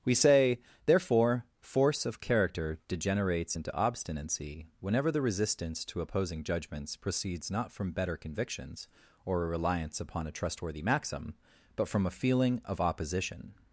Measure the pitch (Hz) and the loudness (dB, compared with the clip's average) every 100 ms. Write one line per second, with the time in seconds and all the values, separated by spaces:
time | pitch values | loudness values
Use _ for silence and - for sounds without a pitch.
0 | - 120 147 139 131 120 _ _ - 175 | 2 6 8 8 6 2 _ _ 4 4
1 | - 113 117 123 - _ - 131 139 151 | 6 4 6 2 -4 _ -2 4 4 2
2 | 123 - - 117 92 - 80 78 - 87 | -6 -6 0 4 4 0 -4 -4 -6 -2
3 | 98 101 95 85 82 82 76 76 113 120 | 0 2 2 0 -2 -4 -4 0 -2 -2
4 | - 76 76 - 73 78 78 _ 95 117 | -8 -6 -6 -6 -8 -10 -16 _ -2 0
5 | 151 151 131 95 107 - 82 80 - 87 | 0 0 0 0 -2 -2 -6 -6 -6 -6
6 | 80 98 92 80 78 85 - 76 71 - | -2 -2 -2 -4 -2 -4 -4 -10 -10 -8
7 | 98 - 98 87 - 104 - - 95 85 | -6 -4 -4 -6 -4 -6 -6 -4 -4 -2
8 | 90 82 - 78 - - 67 - - _ | -2 -4 -6 -6 -6 -6 -10 -14 -16 _
9 | _ _ - 90 85 82 82 87 78 - | _ _ -2 0 0 0 0 0 -2 -8
10 | 82 85 78 - 85 - 85 76 87 139 | -6 -6 -6 -4 -6 -4 -8 -4 -2 -2
11 | - - - - _ _ _ - 101 107 | -2 -8 -10 -14 _ _ _ -4 0 2
12 | 92 - 127 127 127 123 - 95 87 - | 0 0 2 4 2 0 -4 0 0 0
13 | 76 90 - - - - _ | -2 -2 -4 -8 -14 -18 _